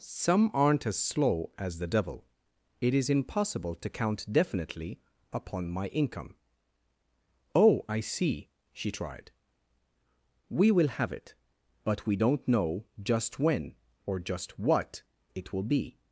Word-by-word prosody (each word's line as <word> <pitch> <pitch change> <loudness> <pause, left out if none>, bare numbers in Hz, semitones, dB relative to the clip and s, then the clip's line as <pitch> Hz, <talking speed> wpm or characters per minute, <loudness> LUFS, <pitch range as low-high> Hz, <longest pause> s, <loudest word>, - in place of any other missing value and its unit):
Some 200 +6 +3
aren't 145 -2 +4
as 105 - -1
slow 125 - +1
as 90 -4 -5
the 85 - -4
devil. 85 - -1 0.5
It 125 +2 +2
is 135 -2 +3
impossible 140 - 0
to 85 - -7
count 110 -3 -3
definitely 90 - -1 0.3
upon 90 -2 -6
my 95 +2 -4
income."'' 145 -3 -3 1.2
Oh, - - +7
I 110 +1 -2
see," - - -2 0.2
she - - -4
tried." - - -9 1.2
We 200 +5 +5
will 170 -8 +5
have 115 - -3
it, - - -13 0.5
but 105 0 -1
we 105 -2 +1
don't 125 +7 +1
know 105 -4 +1 0.2
just 115 +2 0
when, 155 +3 +1 0.3
or 95 -2 -2
just 90 0 -6
what - - +1 0.3
it 95 +1 -10
will 95 0 -2
be. 140 +6 -1
110 Hz, 140 wpm, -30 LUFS, 95-145 Hz, 1.2 s, Oh